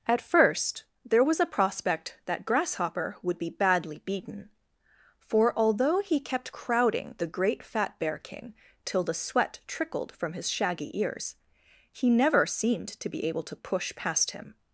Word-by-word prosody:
At 235 +1 +3
first 335 -2 +4 0.2
there 235 0 +6
was 320 +5 +2
a 350 - +5
prospect 190 - -1
that 175 - -4
Grasshopper 265 +9 0
would 180 -1 -1
be 170 -1 -4
badly 180 -5 +1
beaten; 195 +2 -7 0.7
for 225 +1 +3
although 225 - +3
he 360 -7 +1
kept 255 -2 -5
crowding 240 0 0
the 170 - -1
great 185 +6 -1
fat 215 -4 -3
bear 155 -1 -2
king 240 -3 -14 0.3
till 185 -2 0
the 165 - -2
sweat 165 - 0
trickled 485 +11 -5
from - - -5
his - - -4
shaggy - - -2
ears, - - -3 0.6
he 250 - 0
never 250 +6 +6
seemed 225 -1 -1
to 210 +1 -7
be - - -5
able 165 0 -2
to - - -11
push - - -4
past - - +2
him. - - -14
225 Hz, 165 wpm, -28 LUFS, 185-255 Hz, 0.7 s, there